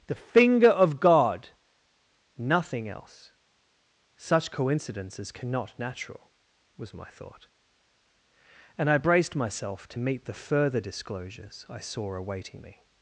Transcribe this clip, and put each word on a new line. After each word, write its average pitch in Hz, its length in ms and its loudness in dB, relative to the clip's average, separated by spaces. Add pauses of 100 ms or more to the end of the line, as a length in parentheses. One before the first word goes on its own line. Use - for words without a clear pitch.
"The - 80 -4
finger 240 540 6
of 175 300 4
God! 143 500 4 (880)
Nothing 123 520 -2
else. - 440 -18 (840)
Such - 360 -2
coincidences 107 800 -4
cannot 123 460 -6
natural," - 540 -12 (440)
was 113 180 -14
my 87 140 -14
thought. - 420 -20 (1300)
And 151 100 2
I 151 80 4
braced 165 400 2
myself 104 540 -6
to 120 100 -10
meet 127 280 -4
the 104 120 -12
further 143 420 0
disclosures 101 880 -12
I 117 120 -14
saw 101 340 -8
awaiting 95 480 -8
me. 107 220 -20 (180)